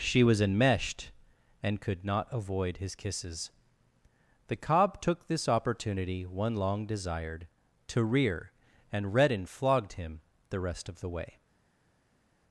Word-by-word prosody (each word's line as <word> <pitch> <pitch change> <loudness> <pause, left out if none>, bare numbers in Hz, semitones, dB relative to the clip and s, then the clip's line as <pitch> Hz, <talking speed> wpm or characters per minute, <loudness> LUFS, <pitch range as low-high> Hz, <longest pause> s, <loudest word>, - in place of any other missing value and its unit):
She 125 - +6
was 115 -3 +7
enmeshed, 105 -2 +3 0.5
and 100 -1 -1
could 100 -2 -4
not 100 +2 0
avoid 95 -7 -3
his 95 -1 -7
kisses. 85 -4 -6 1.0
The - - -2
cob 185 +6 +4
took 175 0 -1
this 160 -2 0
opportunity 100 -6 -1
one 105 +5 -2
long 100 +2 -1
desired 85 -5 -5 0.4
to 115 - +1
rear, 115 - +1 0.4
and 100 -1 -3
Reddin 120 -8 +5
flogged 130 -1 +1
him 80 -4 -10 0.3
the 100 -2 -3
rest 90 0 -5
of 95 -3 -13
the 90 - -6
way. 85 -1 -9
100 Hz, 135 wpm, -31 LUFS, 90-115 Hz, 1.0 s, was